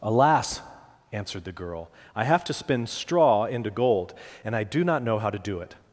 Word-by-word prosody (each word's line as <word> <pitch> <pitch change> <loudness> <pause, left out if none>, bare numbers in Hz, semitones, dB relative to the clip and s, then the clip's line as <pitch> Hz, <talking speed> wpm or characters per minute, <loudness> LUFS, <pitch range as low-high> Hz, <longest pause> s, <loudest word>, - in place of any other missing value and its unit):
"Alas!" 125 +8 +3 0.5
answered 100 -3 -8
the 95 - -11
girl, 85 -2 -11 0.3
"I - - 0
have 170 +4 +3
to - - -3
spin 125 -5 -2
straw 160 -8 +3
into 120 -2 -4
gold, 105 -5 +1 0.3
and 110 +2 -4
I 110 - 0
do 150 +11 0
not 160 -6 +1
know 110 -2 0
how 105 -1 -1
to 105 0 -6
do 95 -1 -6
it." - - -14
110 Hz, 200 wpm, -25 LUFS, 100-130 Hz, 0.5 s, Alas